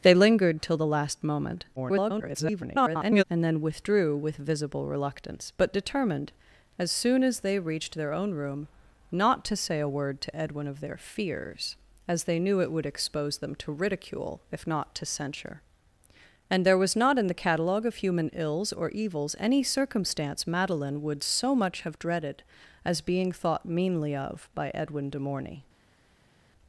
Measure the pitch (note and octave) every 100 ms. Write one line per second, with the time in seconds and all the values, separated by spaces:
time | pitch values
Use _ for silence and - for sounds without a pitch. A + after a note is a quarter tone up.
0 | F#3 F3+ G#3 A3+ F3+ D#3 - D#3+ D#3 D3+
1 | D3 - D3+ D3 C#3+ F3 - - B2+ G3
2 | G#3 G#3+ - - D#3 G3+ - - B3 A#3+
3 | G3+ G#3+ F#3+ E3+ E3 D#3+ D#3 D#3 - G#3
4 | E3 D3 D3+ D3+ C#3+ D3+ D3 C#3 C#3 C#3+
5 | C#3+ - - - - - F#3 G3+ - C#4
6 | B3 C#3+ D3 _ - - _ - F3 -
7 | A#3+ C4 C4 A#3 G3 G3 E3 D#3+ - E3
8 | D3 D#3 G3+ D#3+ C#3+ C#3 D3+ - - _
9 | - E3+ G#3+ - - G#3 - D#3 D3 C#3+
10 | C#3 C#3 - D#3 D#3 D3 D3 C#3 C#3+ C#3
11 | - - F#3+ - - - - - - -
12 | - E3+ - E3 F#3 G3 C#3+ D#3+ D3 -
13 | - D3+ D3 - C#3+ D3 - D3 G3 F#3+
14 | - - - - _ D#3+ - D#3 - -
15 | E3 - C#3+ D3+ - D3 _ _ _ _
16 | _ - - _ _ F#3 F#3 F#3+ F#3+ A3
17 | B3+ C4+ G3 F3 F#3 D#3+ E3 G3+ A3+ -
18 | F#3+ F3 D#3+ F3+ D#3 D#3 G#3 - D#3+ G3+
19 | G#3+ D#3+ D3 - G#3 C#4 B3 - C4+ A3
20 | F3 - D3 D3+ - E3+ F#3+ E3 C#3 D3
21 | D3+ C#3+ - - B3 C4+ F#3+ - E3 D3
22 | E3 E3+ D3+ - _ - - - - E3
23 | - F3+ F#3 E3 E3+ D#3 F3 E3+ F#3 F3
24 | D3+ C#3+ C3+ - - - C#3+ - D3+ D3
25 | C#3 C#3+ C#3 C#3 C3+ D3+ - _ _ _
26 | _ _ _ _ _ _